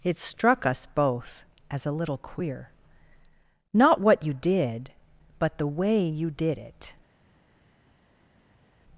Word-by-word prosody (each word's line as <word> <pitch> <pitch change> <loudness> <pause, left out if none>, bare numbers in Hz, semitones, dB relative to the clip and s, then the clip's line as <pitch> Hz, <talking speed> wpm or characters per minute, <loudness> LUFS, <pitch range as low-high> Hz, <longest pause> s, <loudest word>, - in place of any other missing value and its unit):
It 175 -3 -1
struck 240 - +2
us 130 -1 0
both 130 -4 -2 0.2
as 140 -1 -6
a 145 - -2
little 150 -2 -4
queer. 140 +1 -9 1.0
Not 280 +7 +7
what 210 -5 +5
you 150 -1 -2
did, 130 -5 -1 0.5
but 160 -2 -1
the 150 - -2
way 190 +8 +1
you 160 0 -3
did 160 -1 -2
it. - - -11
155 Hz, 120 wpm, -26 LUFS, 140-180 Hz, 1.0 s, Not